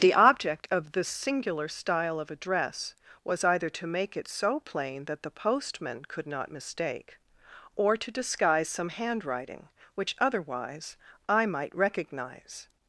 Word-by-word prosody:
The 370 0 +9
object 155 - +8
of 165 -5 0
this 185 -2 +1
singular 235 - -1
style 165 -1 0
of 155 - -7
address 180 +5 -2 0.3
was 180 +1 -1
either 175 -2 +4
to 170 - -7
make 185 +4 -2
it - - -5
so 205 +9 +1
plain 140 - -6
that 150 0 -6
the 155 - -7
postman 220 - -2
could - - -7
not - - -5
mistake, - - -6 0.6
or 210 +2 +4
to 235 +2 -5
disguise 160 -11 +3
some 175 -1 -2
handwriting 200 - -4 0.3
which 195 -1 -1
otherwise 155 - -1 0.3
I 220 +2 +6
might 145 -8 -3
recognize. 170 -10 -2
180 Hz, 145 wpm, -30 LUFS, 155-220 Hz, 0.6 s, The